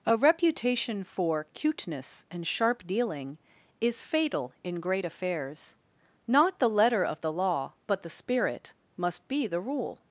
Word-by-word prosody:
A 230 - +5
reputation 250 - +3
for 165 -4 -1
"cuteness" 170 - -4
and 170 -1 -6
sharp 230 0 +1
dealing 170 - -2 0.4
is 235 0 0
fatal 305 - 0
in 175 -1 -4
great 185 +2 0
affairs. 160 -4 -5 0.5
Not 300 +10 +5
the 245 - +4
letter 215 -1 +5
of - - -4
the 160 - -1
law, 175 -4 -1
but 200 -2 0
the 170 - -9
spirit, 250 +9 -2 0.2
must 175 0 -3
be 275 0 0
the 175 -5 -1
rule. 270 +10 -4
195 Hz, 150 wpm, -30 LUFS, 170-245 Hz, 0.5 s, A